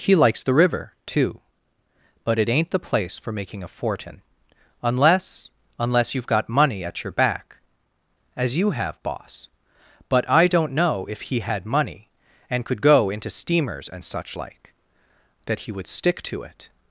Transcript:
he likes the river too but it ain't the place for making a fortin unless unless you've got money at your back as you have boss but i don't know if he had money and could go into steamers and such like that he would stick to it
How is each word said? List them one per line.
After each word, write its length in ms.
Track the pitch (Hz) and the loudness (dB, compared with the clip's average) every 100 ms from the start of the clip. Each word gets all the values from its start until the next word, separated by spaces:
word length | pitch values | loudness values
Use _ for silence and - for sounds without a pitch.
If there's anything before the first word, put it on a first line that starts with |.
he 120 | - | 4
likes 260 | 185 123 - | 6 6 4
the 140 | - | 2
river 400 | 131 180 95 85 _ | 4 4 2 -8 _
too 360 | - 151 110 - _ _ _ _ _ _ _ _ | -4 0 0 -2 _ _ _ _ _ _ _ _
but 160 | - 113 | -2 0
it 100 | 104 | 2
ain't 220 | 131 165 | 0 0
the 80 | 180 | -4
place 400 | - 117 92 - | -2 -2 -2 -6
for 120 | - | -6
making 300 | 107 98 101 | -8 -8 -10
a 60 | 87 | -12
fortin 560 | - 117 98 - - _ _ _ _ _ _ | -6 -4 -4 -8 -16 _ _ _ _ _ _
unless 720 | 120 123 147 185 - - - _ _ - | -2 4 4 4 0 -8 -10 _ _ -6
unless 380 | 120 123 120 | 0 2 2
you've 100 | 135 | -4
got 240 | - 110 - | 0 0 0
money 340 | 123 147 101 | 2 2 0
at 200 | 87 - | -6 -8
your 80 | 101 | -6
back 460 | 92 127 - _ - _ _ _ _ _ _ _ | 0 0 0 _ -20 _ _ _ _ _ _ _
as 220 | - 127 135 | -4 -2 0
you 140 | 208 | 0
have 260 | 127 87 - | -2 -6 -6
boss 440 | - 67 - - - _ _ _ _ _ _ | -8 -8 -12 -16 -16 _ _ _ _ _ _
but 180 | 127 - | 0 4
i 200 | 139 175 | 4 4
don't 260 | 175 160 | 2 0
know 320 | 135 170 104 | 0 0 -2
if 160 | 98 104 | -6 -10
he 200 | - 123 | -4 -4
had 260 | 104 104 95 | -2 -6 -2
money 420 | 139 120 - _ _ _ _ _ | -2 -2 -8 _ _ _ _ _
and 160 | 123 | -6
could 160 | 117 117 | -4 2
go 280 | 139 143 101 | 6 6 4
into 200 | 107 107 | -2 -4
steamers 600 | - - 170 131 73 - | -4 0 0 0 -6 -10
and 160 | 90 | -8
such 320 | - - - | -4 -4 -6
like 400 | - 62 _ - _ _ _ _ _ _ _ - | -10 -12 _ -20 _ _ _ _ _ _ _ -6
that 140 | 107 | -6
he 120 | - | -4
would 140 | 98 - | -6 -2
stick 340 | - 175 175 | 0 0 -2
to 180 | - 95 | -8 -8
it 260 | 58 - - _ _ | -10 -16 -20 _ _